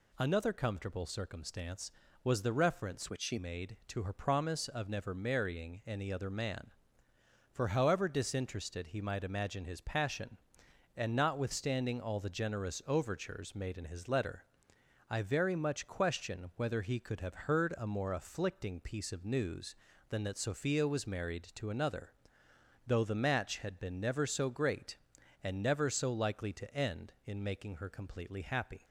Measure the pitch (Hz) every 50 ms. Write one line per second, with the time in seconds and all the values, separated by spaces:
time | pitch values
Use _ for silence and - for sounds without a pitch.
0 | _ _ - - 127 139 180 214 - 233 202 - - 117 101 87 - 101 - 92
1 | 87 - - 113 92 - - 87 80 - - 92 85 85 92 - - - - -
2 | - - - - _ 127 127 104 98 120 113 135 170 175 - - - 98 85 -
3 | - - 101 - - - 123 110 87 85 85 87 92 98 107 - - - - 127
4 | 98 98 98 - - - 139 143 156 160 160 151 - - - 120 107 95 107 101
5 | - 101 90 92 98 120 135 131 104 92 87 82 82 82 87 95 - 117 107 101
6 | 95 98 95 90 98 98 95 104 117 110 90 - - - - _ _ _ _ _
7 | _ _ _ _ _ _ _ _ _ _ _ - 127 95 95 127 131 147 180 190
8 | 196 175 131 143 123 - - 135 127 - - 101 - - - 92 87 80 - 104
9 | 101 104 98 98 98 92 95 101 101 98 - 101 85 82 90 80 - - - 151
10 | 151 127 - - - - 107 - _ _ - - - - - - _ _ _ -
11 | 117 113 113 127 143 160 139 143 135 123 - - - 147 131 131 127 123 120 123
12 | - 113 107 104 95 98 87 - 110 107 107 101 95 90 - - - - 139 160
13 | - 113 95 - - - - - 90 - - 101 95 92 87 90 80 78 87 87
14 | 87 - 127 135 - - - - - _ _ _ _ - - _ _ _ _ _
15 | - _ 113 113 104 95 127 151 180 190 185 165 151 151 143 - - - - -
16 | 196 175 139 - - - 92 90 92 87 - - 120 113 117 113 95 92 123 117
17 | _ - 107 92 92 90 - - - - 151 160 170 165 - - 117 104 104 101
18 | 98 95 92 80 - - - - 175 190 - - - 101 90 85 - - 113 107
19 | 98 - 101 87 87 104 127 135 110 85 87 90 92 - - - - - - -
20 | - _ 110 107 104 101 101 - - 110 92 - - 139 147 151 151 147 143 135
21 | - 107 98 90 87 85 85 85 87 - - - - 104 104 123 151 147 - -
22 | - - _ _ _ - _ _ - - - - - - - - _ - 123 113
23 | 113 104 107 107 120 147 143 117 98 - - - - 104 95 - 101 92 90 92
24 | 101 120 131 143 147 131 - - 139 131 120 139 151 143 101 - - - - _
25 | _ _ _ - - - - _ - 98 95 95 101 123 143 143 151 135 - -
26 | 139 131 123 110 110 107 104 - 113 104 95 - 101 - - 139 143 110 82 87
27 | 87 87 - _ _ - 101 101 101 101 98 - - 107 95 82 101 95 - -
28 | 101 92 - 90 87 - 95 98 92 - 131 127 113 - 98 - _ _